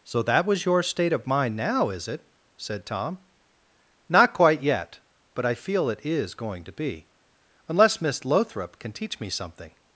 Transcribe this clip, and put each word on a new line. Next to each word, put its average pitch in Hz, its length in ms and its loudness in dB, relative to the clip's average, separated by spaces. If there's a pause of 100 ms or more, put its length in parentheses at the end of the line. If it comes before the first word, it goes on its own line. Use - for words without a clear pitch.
"So 117 200 -2
that 123 220 2
was 202 200 0
your 180 180 4
state 175 300 0
of 120 140 -4
mind 131 280 0
now, 165 340 0
is 92 180 -8
it?" 127 200 -10 (300)
said 104 280 -8
Tom. 117 340 -4 (880)
"Not 190 240 6
quite 160 280 6
yet, 123 380 -2 (340)
but 123 120 -4
I 120 100 0
feel 185 340 -2
it 107 160 -6
is 143 280 -2
going 98 320 -8
to 92 60 -14
be. 95 380 -8 (580)
Unless 202 340 4
Miss 151 240 -4
Lothrop 131 540 -2
can 117 120 -8
teach - 280 -10
me 104 100 -6
something." 85 440 -10 (220)